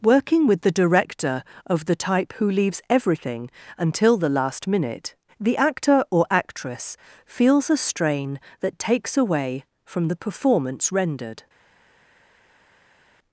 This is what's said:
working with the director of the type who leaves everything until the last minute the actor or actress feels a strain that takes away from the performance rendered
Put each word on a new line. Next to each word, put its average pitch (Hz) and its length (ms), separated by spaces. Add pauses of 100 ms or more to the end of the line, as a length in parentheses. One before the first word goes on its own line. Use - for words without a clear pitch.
working 277 440
with 202 160
the 190 100
director 165 720 (220)
of 160 180
the 170 120
type 185 420
who 208 120
leaves 196 400
everything 147 600 (280)
until 214 380
the 175 140
last 135 360
minute 170 480 (280)
the 220 160
actor 277 520
or 170 200
actress - 640 (300)
feels 269 440
a 311 60
strain 143 640 (220)
that 185 180
takes - 380
away 143 480 (180)
from 170 240
the 170 80
performance 170 760
rendered 147 540 (1900)